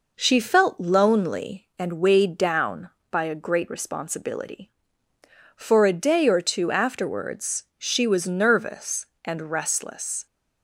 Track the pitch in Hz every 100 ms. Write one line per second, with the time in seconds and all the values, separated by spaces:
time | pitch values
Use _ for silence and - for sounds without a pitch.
0 | _ - - 254 214 370 381 - 175 190
1 | 208 220 170 98 - 190 _ - 180 165
2 | 185 196 196 165 180 160 120 90 180 _
3 | _ 175 160 156 165 170 - - - 156
4 | 160 - - - - - 196 _ _ _
5 | _ _ _ _ _ _ - 220 202 170
6 | 277 339 285 175 - - 170 180 247 -
7 | 190 101 - - - - _ _ - -
8 | 240 185 180 180 220 220 - - - -
9 | - _ - 165 156 160 147 - - -
10 | - - - _ _ _